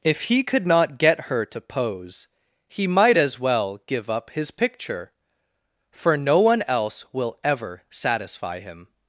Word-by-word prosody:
If 155 -2 +1
he 245 +4 +3
could 265 -7 0
not 165 -5 +3
get 160 +3 +5
her - - -3
to - - -11
pose, 95 -8 -6 0.4
he 195 -1 -3
might 200 +6 +6
as 135 -4 +3
well 115 -6 -1
give 120 -6 -5
up 110 +1 -4
his 155 -1 -3
picture, 250 - -4 0.8
for 165 -2 +1
no 145 +4 +3
one 225 +1 +5
else 110 -4 -2
will 125 -3 -5
ever 115 -11 -2
satisfy 90 +1 -3
him. 85 -2 -17
140 Hz, 160 wpm, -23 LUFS, 110-180 Hz, 0.8 s, might